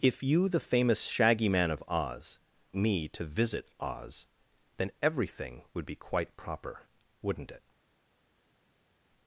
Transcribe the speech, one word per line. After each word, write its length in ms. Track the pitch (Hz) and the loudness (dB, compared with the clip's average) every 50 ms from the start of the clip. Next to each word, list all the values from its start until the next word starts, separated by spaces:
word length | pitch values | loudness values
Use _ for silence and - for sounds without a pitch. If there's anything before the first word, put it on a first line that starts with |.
| - | 4
"If 200 | 127 - - 135 | 4 2 2 0
you, 260 | 135 147 170 185 190 | 2 2 4 2 2
the 100 | 180 123 | 0 0
famous 460 | - - - 123 123 120 110 - - | 0 2 2 4 6 4 4 4 2
Shaggy 420 | - - - 117 113 117 107 110 | -2 2 4 6 6 6 4 4
Man 220 | 101 95 90 90 82 | 2 4 4 4 2
of 140 | 78 76 - | 0 -4 -4
Oz, 520 | - 87 85 73 64 60 58 - - - - _ _ _ _ _ _ - | -2 -2 0 0 -2 -6 -10 -12 -14 -14 -14 _ _ _ _ _ _ -2
me 320 | 95 101 110 101 87 78 76 | 0 2 2 2 0 -2 -4
to 160 | - - 87 | -6 -8 -8
visit 440 | 78 76 98 117 110 87 69 - _ _ - | -4 0 0 0 0 0 -4 -6 _ _ -6
Oz, 480 | - 67 - - 60 - - - - _ _ _ _ _ _ _ _ _ _ | -6 -6 -6 -6 -8 -6 -6 -6 -8 _ _ _ _ _ _ _ _ _ _
then 160 | - 95 98 - _ | -4 -4 -4 -2 _
everything 640 | - 156 160 147 101 - - - 69 64 62 62 - _ _ | 0 0 2 0 -2 -2 -4 -10 -10 -10 -10 -14 -18 _ _
would 120 | 87 73 | -6 -6
be 100 | - 76 | -6 -10
quite 400 | _ - - - 87 85 - _ | _ -8 -2 -2 -2 -2 -2 _
proper, 500 | - - 87 80 - - - - - - _ _ _ _ _ _ _ | -14 -8 -8 -8 -8 -8 -10 -12 -12 -18 _ _ _ _ _ _ _
wouldn't 300 | - 98 95 - 139 - | -4 -4 -4 -4 -6 -12
it?" 140 | - - _ _ _ _ _ _ _ _ _ _ _ _ _ _ _ _ _ _ _ _ _ _ _ _ _ _ _ _ _ _ _ _ _ | -14 -18 _ _ _ _ _ _ _ _ _ _ _ _ _ _ _ _ _ _ _ _ _ _ _ _ _ _ _ _ _ _ _ _ _